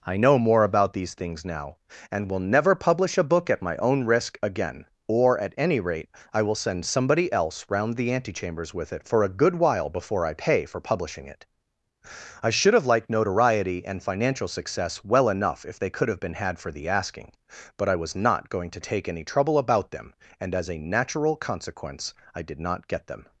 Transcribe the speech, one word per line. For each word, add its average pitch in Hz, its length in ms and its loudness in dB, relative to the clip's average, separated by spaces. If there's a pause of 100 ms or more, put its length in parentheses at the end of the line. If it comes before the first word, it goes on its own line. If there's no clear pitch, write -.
I 92 140 -4
know 127 220 6
more 113 240 6
about 101 300 4
these 92 200 -6
things 85 320 -10
now, 76 320 -8 (320)
and 101 220 -4
will 95 80 -2
never 135 340 4
publish 180 460 2
a 156 100 0
book 175 220 2
at 101 100 0
my 87 160 -4
own 131 260 2
risk 117 380 2
again, 92 440 -4 (220)
or 123 320 4
at 98 200 -4
any 151 200 2
rate 85 300 -4 (240)
I 110 80 2
will 107 140 2
send 92 320 -4
somebody 147 440 0
else 82 380 -2
round 107 280 -2
the 120 140 0
antechambers 92 640 -6
with 85 200 -6
it 78 140 -10
for 110 160 4
a 101 60 2
good 151 280 2
while 113 340 2
before 90 340 -2
I 78 80 -4
pay 107 320 0
for 85 160 -10
publishing 82 460 -4
it. - 180 -18 (960)
I 113 80 2
should 190 240 4
have 190 140 4
liked 117 240 2
notoriety 104 760 2
and 98 160 -6
financial 110 460 -2
success - 580 -6
well 117 240 6
enough 95 360 -2
if - 120 -12
they 95 140 -4
could 131 180 -2
have 98 100 -4
been 85 220 -6
had 92 160 -4
for - 140 -10
the 73 180 -8
asking, - 440 -4 (440)
but 101 100 0
I 95 80 2
was 82 200 -6
not 101 340 0
going 87 220 -6
to - 80 -12
take - 280 -4
any 85 160 -6
trouble 143 360 0
about 117 320 0
them - 240 -12 (240)
and, 92 160 -4
as 87 120 -2
a 85 120 -6
natural 131 560 -2
consequence, - 800 -10 (180)
I 87 80 -8
did 78 180 -10
not 87 280 -4
get - 180 -6
them. 57 220 -14 (120)